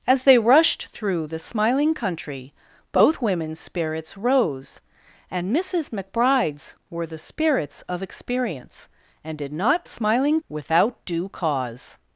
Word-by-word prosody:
As 260 0 +4
they 265 -2 +9
rushed 265 +9 +5
through 180 -7 -3
the 160 +1 -6
smiling 245 - +1
country, 155 - -6 0.4
both 315 - +4
women's 165 -8 -2
spirits 160 0 -5
rose, 200 - 0 0.5
and 180 +3 -3
Missus 345 0 -1
McBride's 215 - 0
were 170 0 -4
the 160 -1 -10
spirits 285 - -1
of 180 +1 -5
experience 220 - -5 0.3
and 160 0 -7
did 145 -1 -6
not 265 - +1
smiling 255 +8 +1
without 165 +9 +1
due 175 +1 -3
cause. 130 -10 -4
190 Hz, 130 wpm, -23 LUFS, 160-255 Hz, 0.5 s, they